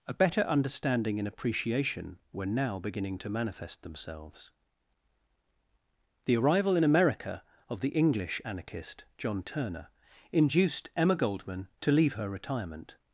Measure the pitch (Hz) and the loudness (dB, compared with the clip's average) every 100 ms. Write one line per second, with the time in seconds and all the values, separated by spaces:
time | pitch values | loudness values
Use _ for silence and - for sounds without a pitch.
0 | - 123 185 214 - 143 135 - 143 123 | -10 2 4 4 2 2 2 -2 0 0
1 | 113 104 104 - 123 110 113 120 139 - | 0 0 -4 -2 -2 -2 -2 -2 -2 -6
2 | 82 85 _ - 95 117 135 95 104 101 | -10 -12 _ -6 -2 0 0 -2 -4 -4
3 | 98 92 104 107 113 - - - 82 80 | -4 -4 -4 -4 -4 -6 -12 -12 -12 -12
4 | - 78 78 - - _ _ _ _ _ | -10 -12 -14 -18 -20 _ _ _ _ _
5 | _ _ _ _ _ _ _ _ _ _ | _ _ _ _ _ _ _ _ _ _
6 | _ _ - 117 131 185 196 180 156 156 | _ _ 2 4 6 4 4 4 6 6
7 | 175 - - 92 _ _ _ 104 135 - | 4 2 -8 -10 _ _ _ -4 0 4
8 | 160 113 87 - 117 95 - 85 - - | 4 2 -2 -6 -6 -8 -8 -10 -10 -16
9 | - _ 120 101 - 151 117 82 76 _ | -20 _ -4 -4 -6 -6 -4 -6 -12 _
10 | _ - _ 170 151 151 190 - - - | _ -20 _ 2 4 4 2 -2 -8 0
11 | 165 180 117 98 - 92 95 _ - 147 | 0 2 0 -2 -6 -8 -8 _ 2 4
12 | 151 110 101 95 - 131 90 80 - - | 4 0 -6 -6 -6 -6 -6 -10 -14 -20
13 | _ | _